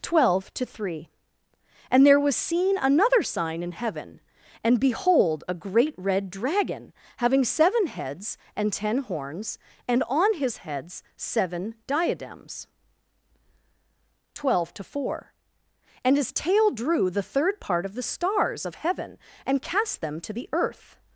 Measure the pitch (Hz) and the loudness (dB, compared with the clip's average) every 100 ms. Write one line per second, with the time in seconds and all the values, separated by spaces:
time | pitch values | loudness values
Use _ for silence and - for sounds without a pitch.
0 | - 330 233 185 190 - 254 - 202 160 | 2 2 4 2 -4 -8 -8 -6 -6 -6
1 | 165 _ _ _ _ _ _ _ - 262 | -12 _ _ _ _ _ _ _ 2 8
2 | 277 285 285 277 - 339 370 392 269 285 | 8 8 4 0 -2 0 2 2 2 4
3 | 453 508 - 196 160 165 175 170 233 156 | 4 2 2 -4 -2 -2 -6 -4 -4 -4
4 | 92 85 _ _ - - 233 240 262 220 | -12 -18 _ _ -20 -4 2 4 2 2
5 | 359 339 180 156 - 180 190 202 302 233 | 4 4 4 0 -4 -6 0 0 0 -2
6 | 185 190 196 190 240 381 247 131 123 _ | -2 -2 -2 -6 -2 -2 -2 -6 -12 _
7 | - - 240 269 254 - 330 466 320 175 | -20 -2 2 2 0 2 2 4 -2 -4
8 | 135 160 208 - - - 208 - 208 240 | -8 -8 -10 -14 -12 -4 -2 -2 -2 -2
9 | 240 160 139 160 214 - _ _ - 247 | -2 -6 -6 -8 -10 -12 _ _ -2 0
10 | - 277 403 349 262 - 165 143 165 - | 0 2 2 2 -2 -4 -6 -8 -8 -18
11 | _ _ - 233 180 175 202 220 - 294 | _ _ -4 -2 0 -2 -6 -10 -4 -2
12 | 339 170 127 82 - - - _ _ _ | 0 -2 -8 -14 -16 -16 -18 _ _ _
13 | _ _ _ _ _ _ _ _ _ _ | _ _ _ _ _ _ _ _ _ _
14 | _ _ _ - 285 190 165 - 190 285 | _ _ _ -4 0 0 0 -8 -8 -6
15 | 247 127 - _ _ _ _ _ _ _ | -4 -6 -10 _ _ _ _ _ _ _
16 | 254 285 269 - - 415 427 233 254 330 | 2 2 2 -4 2 4 4 2 0 2
17 | 185 185 190 269 330 427 - 175 190 208 | 2 0 -2 0 0 -2 -2 -2 -2 -6
18 | - - 349 427 175 127 180 - 320 285 | -8 -4 -2 0 0 -2 -8 -4 -4 -4
19 | 104 92 - - - 269 - 370 453 - | -8 -12 -20 -10 -2 -2 0 -4 -2 -6
20 | 151 151 - 208 - 339 320 - - - | -6 -6 -6 -8 -4 -2 -2 -4 -20 -20
21 | _ | _